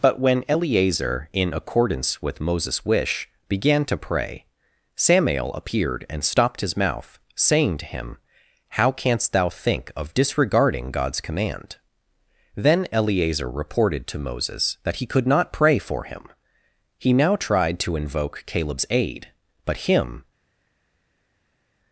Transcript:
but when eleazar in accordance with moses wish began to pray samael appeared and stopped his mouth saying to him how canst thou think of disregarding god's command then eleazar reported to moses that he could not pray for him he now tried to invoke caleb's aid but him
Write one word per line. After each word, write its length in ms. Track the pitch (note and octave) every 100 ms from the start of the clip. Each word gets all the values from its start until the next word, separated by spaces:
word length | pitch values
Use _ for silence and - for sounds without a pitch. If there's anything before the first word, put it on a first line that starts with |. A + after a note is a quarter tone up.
but 180 | C3+ -
when 240 | C3 B2+ -
eleazar 800 | E3 E3+ G#2 F#2+ D#2+ B1+ B1+ D2+
in 220 | F#2+ F2+
accordance 680 | D#2+ - A#2+ A#2+ C#2 - -
with 200 | C#2+ -
moses 440 | D#2+ F2 C2+ -
wish 440 | - G#2+ C2 - - _ _
began 340 | G2 C3+ D3
to 120 | C#3+ F2
pray 480 | - D#2+ A#1 - _ _ _ _ _
samael 580 | - - F3+ C#3 C#2 B1
appeared 520 | - - A2+ D2+ B1 -
and 140 | D#2
stopped 380 | - - A#2+ -
his 160 | F#2 G2+
mouth 420 | F#2+ A1+ - _ _
saying 420 | - - D#3 B2+ D#2
to 60 |
him 320 | - B1 A#1 - _ _ _ _ _
how 220 | - A#2+
canst 420 | B2+ B2+ A#2 -
thou 160 | F#2+ F2+
think 420 | - - D#2 -
of 180 | - D2+
disregarding 760 | - C3+ - B2+ A2 C3+ C2+ B1+
god's 300 | C#2 C2+ -
command 560 | - D#2+ G#2 - - - _ _ _ _ _ _ _
then 320 | - B2+ F3 F#3
eleazar 580 | A2+ G#2+ F#2+ E2 D#2 B1+
reported 580 | C2 D2+ - G#2+ C#2+ -
to 120 | D2
moses 580 | C#2 A#1+ - - - -
that 140 | - -
he 80 |
could 220 | A#2+ C3+ B2
not 260 | D3+ -
pray 260 | - D3+ B2+
for 260 | - C2
him 220 | - - - - _ _ _ _ _ _
he 160 | C3
now 220 | B2+ D#3+
tried 440 | G3+ - G2 E2+ F2
to 160 | -
invoke 480 | D#2 D2+ D2 D2 -
caleb's 400 | - F2 D2+ C2+ -
aid 420 | B2 E2+ - - _ _ _
but 120 | - -
him 480 | - F3+ B1 A#1 _ _ _ _ _ _ _ _ _ _ _ _ _ _ _ _ _